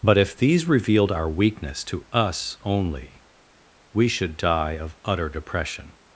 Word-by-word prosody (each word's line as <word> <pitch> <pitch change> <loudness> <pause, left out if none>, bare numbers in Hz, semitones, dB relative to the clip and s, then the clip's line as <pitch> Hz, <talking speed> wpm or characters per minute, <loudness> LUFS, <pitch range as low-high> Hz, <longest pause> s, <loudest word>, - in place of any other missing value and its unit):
But 105 -1 +7
if 100 0 +4
these 165 +6 +3
revealed 110 -8 +4
our 80 -4 -2
weakness 85 -4 -1
to - - -8
us - - 0
only, 95 -9 -4 0.7
we 115 +3 +4
should 95 -9 -1
die 80 -2 0
of 80 +1 -11
utter 90 -6 -1
depression. 75 0 -6
95 Hz, 145 wpm, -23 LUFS, 80-110 Hz, 0.7 s, But